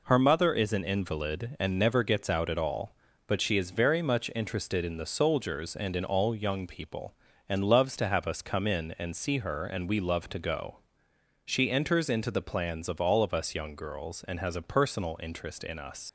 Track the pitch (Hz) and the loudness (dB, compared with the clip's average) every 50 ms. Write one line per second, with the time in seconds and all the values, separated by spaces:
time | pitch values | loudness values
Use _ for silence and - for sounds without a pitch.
0 | _ - 131 127 131 139 156 165 180 170 - 113 110 101 110 98 82 87 98 101 | _ 6 6 8 8 6 6 6 4 2 4 2 2 2 2 -2 0 0 0 0
1 | 95 - 90 76 76 76 78 87 117 120 147 - 98 95 92 92 104 117 113 127 | 0 -2 -2 -2 -2 -2 -2 -4 -4 -8 -4 -2 -2 0 2 4 4 4 4 4
2 | 110 - 110 104 - - 90 82 85 - 80 82 80 73 67 53 - - _ _ | 4 4 0 0 2 0 0 0 0 0 0 0 0 -2 -2 -4 -8 -8 _ _
3 | _ _ _ _ _ - 104 92 - - 110 98 90 90 85 113 117 139 160 170 | _ _ _ _ _ -2 0 0 2 2 2 2 0 0 2 4 4 4 4 2
4 | 170 143 123 117 - - - 117 110 - - 101 - - - 90 85 87 82 80 | 2 2 0 0 0 -4 -4 -4 -4 -2 -4 -4 -4 -2 -2 -2 -2 -2 -4 -6
5 | 80 - - - 147 160 160 131 - 90 78 71 82 - - - 101 95 90 90 | -6 -6 0 2 2 4 4 2 0 -2 -4 -4 -6 -8 -6 -6 -4 -2 -2 -2
6 | 95 - 98 95 101 113 117 104 104 101 98 95 92 90 - - 80 - - - | -2 0 2 2 2 2 0 0 -2 -2 -2 -2 -6 -8 -10 -12 -12 -10 -8 -10
7 | - - _ _ _ _ _ _ _ - 98 95 98 101 113 127 135 135 - - | -10 -12 _ _ _ _ _ _ _ -2 0 2 6 6 6 6 6 4 0 -4
8 | 117 95 98 90 - 95 - - - - - 95 98 107 98 85 80 80 - - | 0 2 2 0 0 0 -6 -6 -4 -2 -2 0 0 0 0 0 -2 -6 -8 -6
9 | 87 85 82 - - 147 143 135 - 82 76 76 85 - 92 92 90 87 107 107 | -6 -6 -6 -6 -4 -2 -2 -2 -2 -4 -4 -4 -4 -4 -4 -4 -2 0 0 0
10 | 92 87 87 85 - - - 85 - 85 76 - - - - - _ _ _ _ | 2 2 0 0 0 -4 -10 -6 -4 -4 -4 -4 -6 -10 -12 -16 _ _ _ _
11 | _ _ _ _ _ _ _ _ _ - - - 131 - 123 139 156 - 170 170 | _ _ _ _ _ _ _ _ _ -4 0 2 2 2 2 0 2 2 2 2
12 | 156 139 120 113 107 120 95 98 - - - 98 87 85 82 80 80 - 85 - | 2 2 0 0 0 0 -2 -2 -2 0 -2 -2 0 0 -2 -4 -4 -4 -2 0
13 | 87 87 101 113 107 92 - 82 80 - - 80 78 76 73 71 82 76 71 71 | 2 4 4 4 4 2 0 -2 -2 -2 -6 -6 -6 -6 -8 -10 -8 -8 -8 -8
14 | 73 82 - - - - 92 82 98 90 85 87 82 - - 135 139 - - 113 | -8 -8 -10 -10 -8 -8 -6 -4 -4 -4 -4 -6 -8 2 4 4 4 4 0 -4
15 | 92 82 80 - 80 82 82 - - 80 - - - - 82 78 71 67 - - | -4 -4 -4 -6 -8 -8 -8 -8 -8 -8 -8 -8 -8 -8 -8 -8 -10 -10 -12 -12
16 | - - | -14 -12